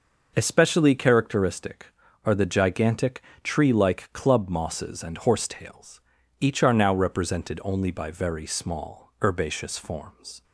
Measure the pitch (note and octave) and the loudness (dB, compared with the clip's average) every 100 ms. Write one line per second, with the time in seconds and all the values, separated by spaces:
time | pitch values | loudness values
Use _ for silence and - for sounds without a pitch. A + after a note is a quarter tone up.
0 | _ _ _ - - - D#3+ F3+ D3 C3+ | _ _ _ -2 0 2 4 4 4 4
1 | C3+ A#2+ A2 G#2 F#2 - - - - _ | 4 4 2 0 0 -2 -14 -16 -20 _
2 | _ _ - G2 F#2 G2+ F#2+ F2+ A2+ A2 | _ _ -2 0 2 2 2 2 0 0
3 | B2+ - - - - - C#3+ A2 F#2+ F2+ | -4 -6 -20 -12 -4 2 4 4 4 2
4 | - - C3+ B2 F#2 E2+ D#2+ - D#2+ - | -8 -4 2 2 2 -4 -4 -8 -10 -10
5 | E2+ E2+ - G#2+ - - F2 - - - | -12 -2 0 0 -2 -10 -16 -20 -20 -20
6 | _ _ _ _ C#3 - C#3 A#2 G2+ F#2+ | _ _ _ _ -4 2 2 4 4 2
7 | F2+ - F2 F2 - E2 G2+ F#2+ F#2+ E2+ | 0 -2 -2 -4 -6 -8 -4 -2 -2 -4
8 | D#2+ D#2+ F2+ D#2+ D#2+ - F2+ E2 - - | -10 -6 -4 -4 -6 -8 -6 -8 -8 -16
9 | _ _ G#2+ F2+ D#2 - - - - D#2+ | _ _ -2 0 -4 -6 -10 -12 -10 -10
10 | - _ - - _ | -12 _ -20 -20 _